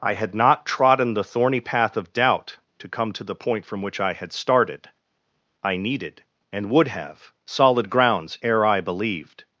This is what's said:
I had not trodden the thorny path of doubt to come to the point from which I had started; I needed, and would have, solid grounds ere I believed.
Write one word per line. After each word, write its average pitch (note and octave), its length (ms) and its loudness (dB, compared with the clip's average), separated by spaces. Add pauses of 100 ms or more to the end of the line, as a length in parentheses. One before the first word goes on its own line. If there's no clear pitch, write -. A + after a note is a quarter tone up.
I G#2 120 -2
had G2 180 -6
not A#2+ 320 4
trodden C3 480 2
the G#2 100 -2
thorny B2 360 0
path A#2 360 -2
of G2 160 -6
doubt A#2+ 460 0 (220)
to - 80 -16
come A2 260 -6
to - 100 -12
the G2 120 -8
point A2 300 -4
from G2 180 -8
which G2 160 -8
I F#2+ 140 -2
had F2 200 -12
started; A2 560 0 (760)
I F#2+ 140 -2
needed, G2 460 -6 (280)
and G2+ 200 -6
would D3 160 4
have, E2+ 440 -12 (140)
solid B2+ 420 2
grounds A2 540 0
ere A2+ 240 2
I G2+ 160 2
believed. F2+ 600 -6 (160)